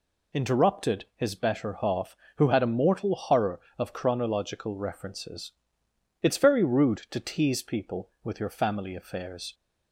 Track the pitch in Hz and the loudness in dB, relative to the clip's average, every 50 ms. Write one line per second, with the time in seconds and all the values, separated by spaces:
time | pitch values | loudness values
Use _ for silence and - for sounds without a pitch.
0 | _ _ _ _ _ _ - 147 131 123 127 120 156 196 - - - 135 104 95 | _ _ _ _ _ _ -4 -4 0 2 4 4 4 4 2 0 -2 -2 -2 -2
1 | - _ _ _ 123 107 98 - - 113 107 - - 107 95 - - 104 92 92 | -6 _ _ _ -6 -6 -4 -2 -2 -2 -2 -2 -6 -8 -6 -2 -2 -2 0 -2
2 | 92 - - _ _ - _ - 151 131 127 131 123 117 113 120 135 180 190 - | -4 -6 -12 _ _ -20 _ 2 4 4 4 4 2 2 2 2 2 2 2 2
3 | - 202 180 - - - 143 123 107 95 90 - _ _ _ - 123 - - - | 0 -4 -4 -4 0 2 2 4 4 0 -2 -6 _ _ _ -6 -6 -6 -6 -2
4 | - 127 123 123 120 110 107 101 98 - - - - 110 101 98 101 98 95 - | 0 0 0 2 -2 -2 -2 -4 -4 -6 -10 -8 -8 -8 -6 -4 -6 -8 -8 -10
5 | - 98 101 - - - - - - - _ _ _ _ _ _ _ _ _ _ | -14 -12 -12 -12 -14 -12 -14 -14 -14 -16 _ _ _ _ _ _ _ _ _ _
6 | _ _ _ _ - 165 - - - 285 285 247 196 135 120 135 147 127 107 - | _ _ _ _ 0 0 2 6 6 6 6 6 2 4 6 6 6 4 4 0
7 | - _ - 120 - - - - 151 139 127 - - - - 107 92 - - 95 | -4 _ -8 -8 -8 -6 -4 -2 0 0 0 -4 -6 -6 -6 -6 -4 -6 -8 -8
8 | 98 _ _ _ _ 113 101 - 107 101 - - 123 107 104 104 95 95 92 90 | -8 _ _ _ _ -10 -6 -4 -6 -6 -2 -2 -2 -2 -2 -4 -8 -8 -10 -12
9 | - - - 92 90 92 92 87 - - - _ _ _ _ _ _ _ | -12 -10 -10 -8 -8 -8 -12 -12 -14 -16 -16 _ _ _ _ _ _ _